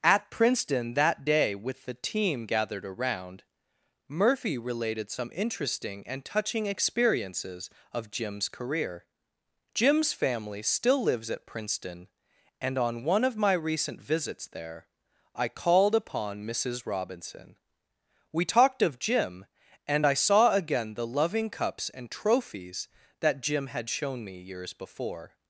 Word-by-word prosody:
At - - +6
Princeton 145 - +2
that 150 -1 +3
day 150 -9 +3
with 130 +6 -7
the 125 - -7
team 155 - -1
gathered 105 -2 -1
around, 95 -3 -4 0.6
Murphy 210 - +2
related 115 -3 -4
some 120 -1 -5
interesting 145 - -3
and 130 +1 -7
touching 215 +1 -1
experiences 95 - 0 0.2
of 115 -3 -6
Jim's 105 -4 -3
career. 125 - -4 0.7
Jim's 290 +6 +5
family 105 -4 -2
still 255 - +3
lives 115 - 0
at - - -6
Princeton, 90 -5 -5 0.5
and 130 +1 -1
on 120 0 -1
one 200 +9 +3
of 260 -4 +1
my 205 -2 +4
recent 160 -3 -1
visits 155 0 -2
there, 80 0 -11 0.5
I - - 0
called 195 +5 +4
upon 105 - -4
Missus 120 +2 -3
Robinson. 95 -3 -7 0.7
We 170 +3 +1
talked 260 +5 +5
of 135 -8 +2
Jim, 100 - 0 0.4
and 150 0 +3
I 140 -1 +6
saw 205 +11 +7
again 145 - 0
the 120 +2 -3
loving 165 - 0
cups - - -3
and 125 -2 -13
trophies 105 - -1 0.3
that 145 -4 +2
Jim 145 -1 0
had 120 -2 -6
shown 130 -4 -3
me 95 -2 -11
years 90 -1 -9
before. - - -9
130 Hz, 135 wpm, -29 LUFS, -, 0.7 s, saw